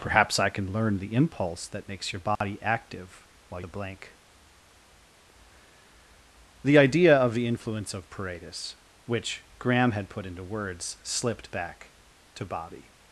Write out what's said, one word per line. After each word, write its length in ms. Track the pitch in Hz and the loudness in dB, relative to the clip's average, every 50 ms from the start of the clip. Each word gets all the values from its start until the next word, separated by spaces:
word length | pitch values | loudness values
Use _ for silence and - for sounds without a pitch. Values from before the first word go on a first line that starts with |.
Perhaps 380 | - 101 - 107 104 - - - | -4 6 6 6 6 6 4 2
I 100 | 98 101 | 2 2
can 240 | - - 98 92 95 | 0 -2 -4 -2 -2
learn 240 | 110 113 110 101 | 0 0 2 0
the 160 | 92 95 101 107 | -2 -2 -2 2
impulse 540 | 123 151 165 - - 101 85 85 - - | 2 2 2 2 -4 -4 -4 -4 -8 -12
that 200 | - - 101 - | -12 -12 -12 -10
makes 240 | - 98 92 - - | -10 -10 -8 -8 -8
your 100 | - 95 | -8 -4
body 360 | - 107 104 - 104 101 104 - | 0 0 0 0 0 -6 -6 -6
active 640 | - 107 113 - - - - 90 90 92 - - - - - - - - | -2 -2 -2 -2 -4 -12 -14 -14 -14 -16 -20 -20 -20 -20 -20 -20 -18 -14
while 120 | 95 90 92 | -12 -12 -12
a 40 | |
blank." 480 | 87 80 101 101 95 95 - - - - - _ _ _ - - - _ _ _ _ _ - _ - - - - _ _ _ _ - - - - - - - - - - - - - - - - - - - - - _ - - - - - - | -10 -10 -10 -10 -10 -10 -14 -18 -20 -20 -20 _ _ _ -20 -20 -20 _ _ _ _ _ -20 _ -20 -20 -20 -20 _ _ _ _ -20 -20 -20 -20 -20 -20 -20 -20 -20 -20 -20 -20 -20 -20 -20 -20 -20 -20 -20 -20 -20 _ -20 -20 -20 -20 -4 2
The 160 | 135 143 147 | 6 8 8
idea 360 | 139 131 120 165 180 170 147 | 8 8 6 6 8 8 8
of 200 | 135 127 120 110 | 8 6 2 2
the 100 | 120 120 | 0 0
influence 480 | 117 117 - - 117 110 107 101 - - | 0 -2 -2 -4 -6 -6 -6 -6 -8 -10
of 160 | 95 92 - | -10 -12 -12
Paredes, 680 | - - 98 92 90 85 90 85 - - - - - - - - _ - _ | -10 -8 -8 -8 -8 -10 -12 -14 -12 -12 -12 -12 -14 -18 -20 -20 _ -20 _
which 400 | - 120 110 - - - - - - - - | -2 -2 -2 -2 -4 -10 -10 -12 -20 -18 -4
Graham 320 | - 123 123 123 127 123 | 0 2 4 6 6 4
had 180 | 104 104 98 - | 4 0 -6 -6
put 160 | - 113 95 | -8 -10 -8
into 180 | 95 90 90 95 | -8 -10 -10 -10
words, 540 | 90 107 110 104 95 90 87 - - - - - | -8 -8 -6 -6 -6 -8 -8 -10 -12 -12 -12 -10
slipped 480 | - - - - 120 104 - - - | -6 -6 -2 -2 -2 -2 -4 -10 -8
back 400 | - 98 87 85 - - - - - - - - _ _ _ _ _ | -6 -6 -6 -6 -10 -16 -20 -20 -20 -20 -20 -20 _ _ _ _ _
to 140 | - 107 | -14 -10
Bobby. 460 | 87 98 85 80 85 - 67 67 - _ _ - - | -8 -8 -10 -10 -10 -14 -18 -20 -20 _ _ -20 -20